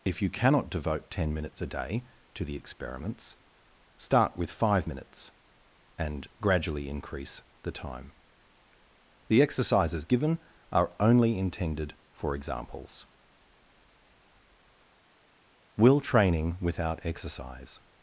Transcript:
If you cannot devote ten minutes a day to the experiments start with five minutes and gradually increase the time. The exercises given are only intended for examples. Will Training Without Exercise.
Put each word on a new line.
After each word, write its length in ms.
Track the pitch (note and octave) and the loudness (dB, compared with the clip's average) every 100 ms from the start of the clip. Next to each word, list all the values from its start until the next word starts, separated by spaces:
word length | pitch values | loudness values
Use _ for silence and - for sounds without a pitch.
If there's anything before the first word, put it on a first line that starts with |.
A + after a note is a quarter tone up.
If 180 | G2 F2 | -2 0
you 80 | F#2+ | -2
cannot 400 | - B2 D3 D2+ | 2 2 2 0
devote 400 | F2 D2+ D#2 - | -4 -2 -4 -4
ten 200 | - D#2 | -4 -2
minutes 280 | D2+ D2 - | -2 -6 -8
a 60 | D2 | -6
day 360 | C#2+ C2 A2 B2+ - _ | -6 -4 -6 -8 -20 _
to 100 | - | -8
the 120 | D2+ | -6
experiments 800 | C#2+ - - B1 B1+ E2+ - - - _ _ _ _ _ _ | -6 -10 -10 -10 -8 -8 -8 -12 -14 _ _ _ _ _ _
start 360 | - B2+ A2 | 2 4 4
with 140 | - E2+ | 0 -6
five 400 | - A2 G2 E2+ | 0 2 2 0
minutes 460 | C2+ - - - _ _ _ _ _ _ - | -8 -10 -10 -12 _ _ _ _ _ _ -6
and 320 | D#2 D2 - _ | -4 -4 -10 _
gradually 480 | G#2 F#2 E2 D2 C#2 | 2 2 2 -4 -4
increase 540 | D2 - C#2+ C2 - _ _ | -8 -8 -10 -8 -10 _ _
the 100 | E2+ | -10
time. 400 | - D2 B1+ C#2+ - _ _ _ _ _ _ _ _ _ _ _ | -8 -10 -10 -14 -20 _ _ _ _ _ _ _ _ _ _ _
The 160 | A2 | 4
exercises 640 | C#3+ - A#2 G#2+ E2 E2 | 4 2 2 2 2 -2
given 340 | D#2+ A#2+ D3+ E3 - _ _ | 0 0 2 -2 -6 _ _
are 220 | F2+ F2 - | 0 0 2
only 360 | G#2+ A#2+ A#2 G2 | 6 6 4 2
intended 580 | F#2+ - F2 D#2 D2+ - _ | -2 -2 -2 -2 -6 -10 _
for 240 | - D#2 C#2+ | -6 -4 -4
examples. 680 | D2 B1 A#1 C#2 C2 - - _ _ _ _ _ _ _ _ _ _ _ _ _ _ _ _ _ _ _ _ _ _ _ _ _ _ - | -6 -8 -8 -12 -12 -14 -14 _ _ _ _ _ _ _ _ _ _ _ _ _ _ _ _ _ _ _ _ _ _ _ _ _ _ 6
Will 220 | A#2 C#3+ | 6 6
Training 600 | - A#2+ F#2+ E2 D#2+ F2 | 4 4 4 4 0 -2
Without 440 | F2 E2+ E2 E2+ | -2 -2 -4 -2
Exercise. 760 | E2 E2 E2 - B1+ B1+ B1+ - _ _ | -4 -6 -8 -8 -10 -14 -16 -18 _ _